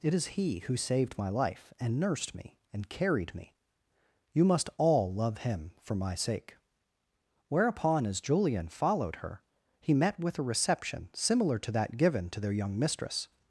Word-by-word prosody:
It 155 +2 +2
is 165 -7 -1
he 195 -5 -1
who 125 - -3
saved 130 0 0
my 100 -2 -3
life, 100 - -2
and 120 +1 -1
nursed 175 -6 -1
me, - - -15 0.2
and 105 -1 -7
carried 165 - -1
me. - - -14 0.8
You 160 - +6
must 180 -5 +4
all 145 - +4
love 110 +1 -2
him 90 -9 -4
for - - -6
my 95 -2 -3
sake," - - -3 0.9
whereupon, 160 - +2
as 95 -1 -2
Julian 140 - +1
followed 80 - 0
her, - - -11 0.4
he 155 - +2
met 180 +8 +3
with 170 -1 -3
a - - 0
reception 115 -4 0
similar 220 - +3
to 115 - -6
that 110 0 -1
given 105 - +3
to 105 - -7
their 105 -1 -2
young 100 0 -2
mistress. 155 +2 -1
125 Hz, 175 wpm, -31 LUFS, 105-165 Hz, 0.9 s, You